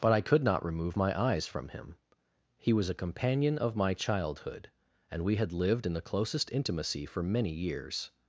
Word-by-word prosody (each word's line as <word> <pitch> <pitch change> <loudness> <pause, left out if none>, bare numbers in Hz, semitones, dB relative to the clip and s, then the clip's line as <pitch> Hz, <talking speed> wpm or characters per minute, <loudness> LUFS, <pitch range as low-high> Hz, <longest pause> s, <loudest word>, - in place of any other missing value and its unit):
But 115 - +6
I 110 - +7
could 150 +6 +4
not 125 - +3
remove 85 +2 -3
my 95 -1 +2
eyes - - +2
from - - -7
him. - - -13 0.6
He 115 - +2
was 100 -4 +2
a - - 0
companion 130 - +1
of 120 -4 -1
my 95 -2 +2
childhood - - -3 0.4
and 85 0 -4
we 105 +3 +2
had 110 -5 0
lived 95 +7 +1
in 85 - 0
the 80 - -3
closest 110 +10 -1
intimacy 85 - -1
for 90 +2 -4
many 105 0 +1
years. 85 +3 -4
100 Hz, 195 wpm, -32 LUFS, 85-120 Hz, 0.6 s, I